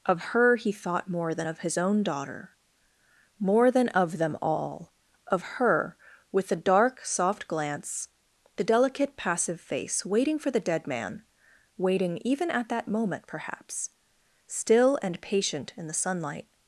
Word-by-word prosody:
Of 185 Hz, -2 st, +2 dB
her 245 Hz, +1 st, +6 dB
he 220 Hz, -3 st, -1 dB
thought 180 Hz, -3 st, -4 dB
more 170 Hz, -2 st, -2 dB
than 160 Hz, 0 st, -4 dB
of 160 Hz, 0 st, -6 dB
his 170 Hz, -2 st, -2 dB
own 200 Hz, +4 st, +2 dB
daughter, 140 Hz, -7 st, -6 dB, 0.9 s
more 220 Hz, +5 st, +6 dB
than 250 Hz, -2 st, +4 dB
of 185 Hz, -1 st, +1 dB
them 160 Hz, -1 st, 0 dB
all, 75 Hz, -, -3 dB, 0.3 s
of -, -, 0 dB
her -, -, +1 dB, 0.3 s
with 195 Hz, -1 st, 0 dB
the 195 Hz, -, +1 dB
dark, 200 Hz, +9 st, +4 dB
soft 190 Hz, +3 st, 0 dB
glance, 150 Hz, -3 st, -4 dB, 0.5 s
the -, -, -1 dB
delicate 270 Hz, +4 st, +3 dB
passive 175 Hz, -1 st, -1 dB
face, -, -, -2 dB
waiting 255 Hz, +11 st, +2 dB
for 280 Hz, -, -2 dB
the 230 Hz, -4 st, +1 dB
dead 165 Hz, -5 st, -2 dB
man, -, -, -6 dB, 0.5 s
waiting 185 Hz, -2 st, 0 dB
even 275 Hz, +9 st, -1 dB
at 245 Hz, -8 st, -1 dB
that 235 Hz, +1 st, -3 dB
moment, 220 Hz, -1 st, -2 dB
perhaps, -, -, -7 dB, 0.6 s
still 250 Hz, +5 st, +5 dB
and 185 Hz, -2 st, -4 dB
patient 195 Hz, -1 st, -1 dB
in 165 Hz, -5 st, -10 dB
the -, -, -10 dB
sunlight. 170 Hz, -4 st, -2 dB
195 Hz, 155 wpm, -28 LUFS, 170-235 Hz, 0.9 s, her